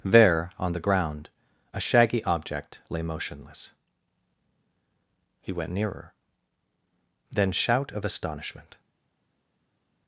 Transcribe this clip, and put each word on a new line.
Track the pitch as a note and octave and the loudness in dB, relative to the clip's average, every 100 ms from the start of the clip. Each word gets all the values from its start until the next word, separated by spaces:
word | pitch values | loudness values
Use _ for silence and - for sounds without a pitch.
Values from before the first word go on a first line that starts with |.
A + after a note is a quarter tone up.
There | F#2+ A2+ G#2 E2 E2+ - | 8 8 8 4 -2 -4
on | F2+ | -4
the | E2+ | -2
ground | G2+ F#2+ E2 D2+ D#2 _ _ _ _ | 0 0 0 -6 -12 _ _ _ _
a | G2 | -8
shaggy | - A#2+ A#2 A#2 | 2 4 4 2
object | G2 E2 - D2 - - _ | -2 -2 -2 -8 -10 -20 _
lay | E2 | -6
motionless. | E2 D#2+ - D2 C2+ - - _ _ _ _ _ _ _ _ _ _ _ _ _ _ _ _ _ | -4 -6 -8 -12 -14 -12 -12 _ _ _ _ _ _ _ _ _ _ _ _ _ _ _ _ _
He | - | -8
went | F2 D#2+ | -4 -4
nearer. | F#2 G#2+ D2 - _ _ _ _ _ _ _ _ _ _ _ _ | -2 -4 -6 -16 _ _ _ _ _ _ _ _ _ _ _ _
Then | G#2+ G2 | -2 0
shout | F2+ - B2 C#3 | 0 0 0 -2
of | A2 G2 | -6 -6
astonishment. | - E2+ D2+ - - - - _ _ _ _ _ _ _ _ _ _ _ _ | -6 -6 -8 -12 -16 -20 -20 _ _ _ _ _ _ _ _ _ _ _ _